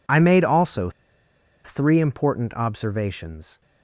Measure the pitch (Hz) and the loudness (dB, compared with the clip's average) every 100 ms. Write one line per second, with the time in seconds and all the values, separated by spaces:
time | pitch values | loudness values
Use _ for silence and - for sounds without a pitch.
0 | - 147 170 185 170 156 175 - 90 - | 2 4 6 4 4 2 0 -2 -6 -8
1 | _ _ _ _ _ _ - - 147 160 | _ _ _ _ _ _ -14 -2 2 2
2 | 156 - 147 120 117 - 117 110 110 104 | 2 0 -2 -2 -6 -4 -6 -4 -6 -4
3 | 104 - 82 80 82 - _ _ | -6 -6 -12 -14 -16 -20 _ _